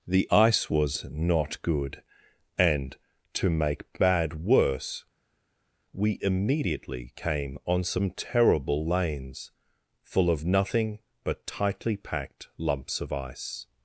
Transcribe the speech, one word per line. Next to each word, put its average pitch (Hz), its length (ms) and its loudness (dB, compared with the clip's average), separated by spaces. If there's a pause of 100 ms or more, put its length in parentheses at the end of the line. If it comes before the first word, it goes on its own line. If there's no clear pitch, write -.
"The 92 240 4
ice 110 380 4
was 76 400 0
not 80 520 0
good; 71 400 -2 (560)
and, 73 380 2 (380)
to 95 160 0
make 78 480 -2
bad 85 480 0
worse, 82 580 0 (920)
we 104 280 0
immediately 95 920 -2
came 71 500 -4
on 90 180 2
some 98 260 0
terrible 78 760 2
lanes, 78 680 -4 (500)
full 87 280 2
of 78 140 0
nothing 104 560 0 (240)
but - 220 -4
tightly 101 500 -2
packed - 520 -8 (100)
lumps 71 420 -4
of 73 140 -4
ice. - 540 -8 (160)